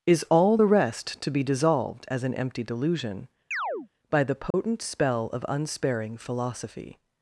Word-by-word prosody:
Is 170 -3 +5
all 180 +7 +7
the 220 -1 +7
rest 200 - +2
to 160 - -2
be 140 -1 +1
dissolved 135 -3 +1
as 130 0 -4
an 130 -2 -2
empty 125 -1 -4
delusion, 120 - -3 0.8
by 150 -2 +4
the 140 -1 -2
potent 215 +5 -2
spell 125 -7 0
of 125 - -5
unsparing 135 -6 -2
philosophy 125 0 -7
135 Hz, 150 wpm, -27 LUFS, 120-160 Hz, 0.8 s, all